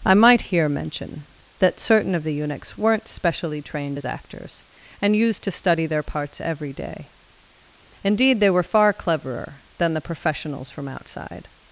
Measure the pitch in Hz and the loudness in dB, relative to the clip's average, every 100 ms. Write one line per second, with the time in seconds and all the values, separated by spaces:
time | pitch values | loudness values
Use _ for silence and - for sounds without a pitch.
0 | 190 196 233 240 - 175 151 143 151 - | 4 6 8 6 2 0 2 0 -4 -8
1 | - - 143 - - _ 185 - - 220 | -10 -12 -16 -20 -20 _ 0 0 2 2
2 | - 175 156 147 151 147 - - 214 220 | 4 -2 -2 -2 -4 -6 -10 -2 0 0
3 | - - 175 - 165 151 - 147 143 143 | -4 -2 -2 -2 -4 -6 -6 -6 -4 -4
4 | 127 113 - - - - - - - - | -6 -8 -10 -14 -12 -14 -18 -20 -20 -2
5 | 202 214 226 208 - - 185 165 160 156 | 2 4 4 2 -4 0 2 2 2 -2
6 | - 151 147 - - 151 147 135 - - | -2 -6 -6 -6 -4 -4 -6 -6 -8 -10
7 | 143 _ _ _ _ _ - _ - - | -14 _ _ _ _ _ -20 _ -20 -4
8 | 196 208 262 233 202 180 170 220 208 196 | -2 4 4 6 4 4 2 4 4 2
9 | - 160 131 123 - 139 - - 170 160 | -2 -2 -2 -6 -8 -14 -20 -2 -2 0
10 | - 165 160 143 151 139 - - 139 131 | -4 -2 -2 -2 -6 -8 -10 -10 -10 -10
11 | - - - - - - - | -12 -12 -10 -12 -16 -20 -20